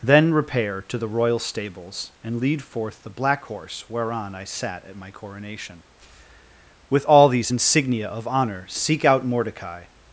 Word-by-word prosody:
Then 150 +6 +7
repair 120 -10 -1
to 120 - -5
the 115 -1 -5
royal 115 +2 +1
stables, 100 -4 -8
and 115 +1 -5
lead 140 +3 -1
forth 110 -5 -9
the - - -14
black 140 +6 -1
horse - - -11
whereon 115 -3 -5
I 95 +1 -12
sat 90 -2 -7
at 95 - -18
my 95 -1 -16
coronation. 100 -4 -13 1.1
With 140 0 +1
all 145 -1 +10
these 125 -2 0
insignia 125 -2 +3
of 115 +2 -9
honor, 115 -8 -2
seek 155 -1 0
out 130 -1 +5
Mordecai!" 110 -8 -5
115 Hz, 160 wpm, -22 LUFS, 100-130 Hz, 1.1 s, all